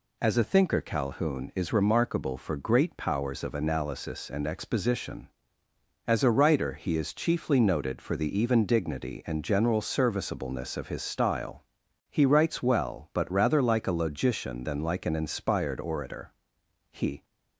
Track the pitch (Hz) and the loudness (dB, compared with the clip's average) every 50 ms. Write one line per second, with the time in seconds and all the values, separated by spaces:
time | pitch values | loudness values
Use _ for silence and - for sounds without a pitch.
0 | _ _ _ _ - 113 95 120 107 - - 196 190 - - 82 - - - 76 | _ _ _ _ 0 2 2 2 0 4 4 4 4 4 2 -2 0 -2 -2 -2
1 | 69 67 - - 85 78 69 65 64 60 _ 95 90 - - 104 98 104 110 117 | -2 -2 -2 -2 -2 -2 -2 -4 -6 -4 _ -4 -2 2 2 2 4 4 4 2
2 | 120 - - 90 71 69 64 - - - 80 71 - - 117 123 160 170 _ - | 2 0 -2 -4 -2 -2 -4 -4 -4 -6 -6 -4 0 2 4 4 4 2 _ -6
3 | - - 76 69 69 69 69 - - 67 67 73 73 78 80 80 76 73 69 - | -4 -2 -2 -2 -2 -4 -6 -6 -6 -6 -4 -2 0 0 0 0 -2 -2 -4 -6
4 | - - 67 - - - 67 73 73 78 82 - - _ - 104 87 120 123 - | -8 -10 -8 -10 -10 -8 -6 -4 -4 -4 -4 -6 -6 _ -4 -2 0 0 -2 -2
5 | - - 57 55 - - _ _ _ _ _ _ _ _ _ _ _ _ _ _ | -4 -10 -10 -12 -12 -16 _ _ _ _ _ _ _ _ _ _ _ _ _ _
6 | _ - 117 110 139 123 110 120 143 160 160 113 82 69 67 - - 92 80 78 | _ 0 0 2 4 2 4 4 4 4 4 4 2 -2 -4 -4 -2 -2 0 0
7 | 78 - - - - 170 175 165 - - 135 131 117 98 87 76 64 65 65 - | -2 -4 -8 -4 0 0 0 0 0 2 4 4 4 4 2 2 0 -4 -6 -6
8 | - - 87 69 78 73 - 101 117 117 123 117 107 90 120 113 87 85 71 65 | -4 -4 -2 0 0 0 0 0 0 4 2 2 4 4 2 2 2 -2 -6 -4
9 | - 64 60 57 - - 80 78 78 - 101 98 110 120 113 110 - - - - | -6 -8 -8 -8 -4 -4 -4 -2 0 0 2 2 4 2 2 0 0 -2 0 2
10 | 131 120 98 98 90 - 73 64 65 65 65 62 64 - - - 71 - 82 71 | 2 2 0 -2 -4 -4 -6 -6 -4 -6 -4 -6 -6 -6 -6 -8 -6 -6 -6 -6
11 | - - - - 123 107 80 62 55 50 52 - _ _ _ _ _ _ _ _ | -6 -6 -2 0 0 0 0 -2 -6 -8 -10 -14 _ _ _ _ _ _ _ _
12 | _ _ - - 143 131 143 151 160 165 - - - 123 123 95 67 60 55 55 | _ _ 2 2 4 6 6 4 4 2 -2 -2 0 2 2 2 0 -2 -6 -10
13 | 73 _ _ 90 82 - 90 95 104 123 151 147 131 117 113 113 - 98 90 82 | -14 _ _ -2 -2 0 2 2 2 4 4 2 4 4 2 2 2 0 0 0
14 | 82 80 76 - - 127 113 - - - 62 62 64 73 73 76 76 82 87 90 | 0 -2 0 0 0 0 0 0 -6 -6 -6 -4 -4 -2 -2 -2 0 -2 -2 -2
15 | - 87 80 78 80 76 - - - - 107 95 82 71 65 - 62 82 80 76 | -2 -2 0 0 -2 -2 -4 -4 0 0 0 2 0 -2 -4 -4 -4 -4 -4 -4
16 | 69 64 55 58 - - _ _ _ _ _ _ _ _ _ _ _ _ _ - | -6 -8 -10 -12 -12 -14 _ _ _ _ _ _ _ _ _ _ _ _ _ -4
17 | - 82 71 69 _ _ _ _ _ _ _ | -2 -2 -2 -6 _ _ _ _ _ _ _